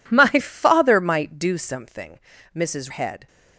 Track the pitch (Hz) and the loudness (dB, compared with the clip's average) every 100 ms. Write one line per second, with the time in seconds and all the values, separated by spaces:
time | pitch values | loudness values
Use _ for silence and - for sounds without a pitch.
0 | _ 240 269 285 - - - 330 269 208 | _ 4 4 2 -2 -2 2 4 4 2
1 | 175 160 - 147 170 175 - 127 110 - | 2 -4 -4 -6 -4 -4 -8 -12 -12 -16
2 | 82 82 _ - _ 160 165 147 127 - | -16 -20 _ -20 _ -8 -6 -6 -12 -8
3 | 117 - - _ _ | -8 -8 -20 _ _